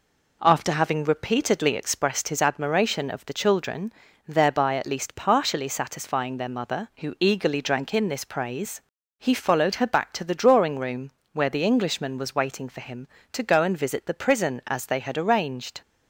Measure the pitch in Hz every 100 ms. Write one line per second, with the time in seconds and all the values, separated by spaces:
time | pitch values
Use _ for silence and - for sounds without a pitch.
0 | _ _ _ _ 165 156 - 151 160 156
1 | 151 151 - 233 - 208 147 110 - -
2 | 139 - - 151 147 - 143 165 226 -
3 | 139 - - - 208 196 - 123 214 _
4 | _ _ - 156 147 143 135 135 139 135
5 | - - - 247 - 156 135 - 139 -
6 | - 135 127 127 123 123 120 135 220 -
7 | 151 - 185 208 160 143 139 135 139 220
8 | 208 139 - - 120 131 208 - _ _
9 | _ _ - 254 - 165 160 - 240 151
10 | - - 170 170 247 254 165 139 127 123
11 | 135 _ _ 147 143 143 180 247 175 -
12 | 135 131 135 147 135 - 131 - - 120
13 | 131 _ _ - 233 160 175 180 139 -
14 | - 165 - 262 165 123 - 127 - 131
15 | 139 135 180 233 151 127 - - _ _